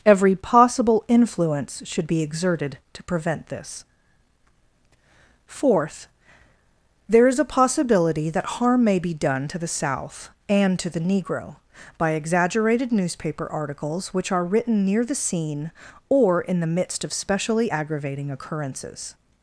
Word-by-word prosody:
Every 195 -2 +7
possible 240 +2 +5
influence 175 - +1
should 185 -5 -4
be 160 -1 0
exerted 155 -3 -3
to - - -15
prevent 165 -3 -4
this. - - -11 1.6
Fourth. - - 0 1.0
There 230 +4 +7
is 265 +2 +2
a 300 - +3
possibility 225 - +2
that 180 +2 -4
harm 245 +1 +3
may 200 -4 +4
be 180 -1 -4
done 145 -3 -2
to 180 - -7
the 170 - -6
South - - -5 0.2
and 200 -3 +2
to 180 - -4
the 170 0 -6
Negro 180 -3 -3 0.4
by 165 -2 +1
exaggerated 180 - +1
newspaper 170 -6 -3
articles 155 +3 -6
which 185 +1 -4
are 180 -1 +1
written 215 +1 +1
near 205 +5 +1
the 285 +4 -4
scene 160 - -3 0.4
or 220 -11 +4
in 180 -1 -2
the 165 - -2
midst 180 +2 -2
of 165 -1 -7
specially 220 +3 -1
aggravating 145 -3 -5
occurrences. 140 0 -9
180 Hz, 135 wpm, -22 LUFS, 160-220 Hz, 1.6 s, Every